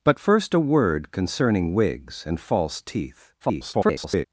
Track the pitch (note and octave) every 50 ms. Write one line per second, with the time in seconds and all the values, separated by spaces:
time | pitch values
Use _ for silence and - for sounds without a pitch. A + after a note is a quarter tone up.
0 | _ D3+ C#3+ - - - G#3 A3 - - - E3+ D#3 C#3 D3+ D3+ A#2 F2+ D#2 D2+
1 | D2 - - F#2+ F#2 F2 - - - A2+ G#2+ F#2+ F2 E2 F2 G#2+ A2 E2 B1 B1+
2 | C2 B1+ - - - D2+ E2+ D#2+ - - B2 G2 E2 D2 - - _ - - G#2+
3 | D2+ B1+ - _ - _ _ _ - C3 G2 C#2+ - - - A2 G2 G#2+ D#2 -
4 | - E2 - F2+ C#2 _